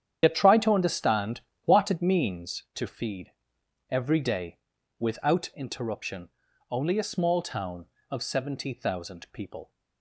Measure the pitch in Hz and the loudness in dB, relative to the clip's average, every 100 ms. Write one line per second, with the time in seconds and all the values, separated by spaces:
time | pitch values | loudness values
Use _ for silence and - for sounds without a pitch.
0 | _ _ 160 160 196 220 220 202 175 - | _ _ 2 6 6 8 6 2 2 0
1 | 127 110 101 117 _ _ - 196 196 175 | 0 0 -2 -6 _ _ 4 4 4 0
2 | 175 190 117 87 87 - _ - 117 - | 2 2 0 -4 -10 -12 _ -8 -8 -4
3 | 117 98 87 _ _ _ _ _ _ 127 | -6 -6 -12 _ _ _ _ _ _ -4
4 | 123 156 123 98 87 _ _ _ _ _ | 2 0 2 -2 -4 _ _ _ _ _
5 | 117 - 143 175 - - 131 - 117 101 | -4 0 0 0 -2 -10 -10 -6 -6 -6
6 | - 95 87 _ _ _ _ 123 151 202 | -8 -10 -12 _ _ _ _ -4 0 -2
7 | 202 - 170 175 - 110 92 87 85 _ | -2 0 2 0 -2 -6 -6 -8 -14 _
8 | _ 131 - 143 131 139 139 120 113 92 | _ -6 -2 -2 -2 -6 -6 -4 -4 -4
9 | 85 90 - - 98 90 80 _ _ _ | -8 -14 -14 -12 -10 -10 -14 _ _ _